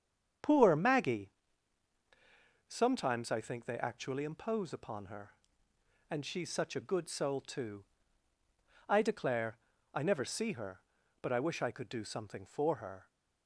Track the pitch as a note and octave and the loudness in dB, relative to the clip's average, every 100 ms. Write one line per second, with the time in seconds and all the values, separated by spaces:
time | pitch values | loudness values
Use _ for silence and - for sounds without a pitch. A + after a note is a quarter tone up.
0 | _ _ _ _ - D4 G#3+ D3+ A3 C4 | _ _ _ _ 4 10 10 8 6 4
1 | D3 A2 G2 _ _ _ _ _ _ _ | 4 -2 -4 _ _ _ _ _ _ _
2 | _ - - - _ _ _ - A#3+ C4 | _ -20 -20 -20 _ _ _ 2 2 4
3 | C3+ A#2+ A#2 A#2+ - B2 - A#2+ B2+ - | 2 0 0 -2 -2 -8 -6 -2 -4 -4
4 | - C3+ D3+ E3 - A3 F3 B2 - G#2+ | -6 -4 -6 -6 -4 -4 -4 -8 -8 -10
5 | G2 G#2 G#2 _ _ _ _ _ _ _ | -8 -12 -14 _ _ _ _ _ _ _
6 | _ D#3+ C3+ F#3 D#3 - D#3+ C3+ A#2 F#3 | _ -8 -6 -8 -4 -4 -4 -6 -2 -2
7 | E3 - D3 C#3 - - A2+ G2+ - _ | -2 -2 -2 -2 -6 -8 -6 -8 -16 _
8 | _ _ _ _ _ _ _ - - G3+ | _ _ _ _ _ _ _ -20 2 2
9 | A3 G#3 D3 A#2+ A2+ - _ _ _ - | 2 0 0 0 -2 -6 _ _ _ -2
10 | D#3 F3 A2+ - A3+ B2 G2 F#2+ _ _ | 0 0 0 -2 -4 -4 -8 -10 _ _
11 | _ _ C#3+ B2 D#3 - B2+ A#2+ A#2 A#2+ | _ _ -2 0 0 -2 -4 -4 -8 -8
12 | G#2 A#2 G#2+ G#2 F#2+ - D3+ C3 G2 F#2+ | -6 -8 -8 -12 -10 -2 0 0 -8 -12
13 | - _ _ _ | -20 _ _ _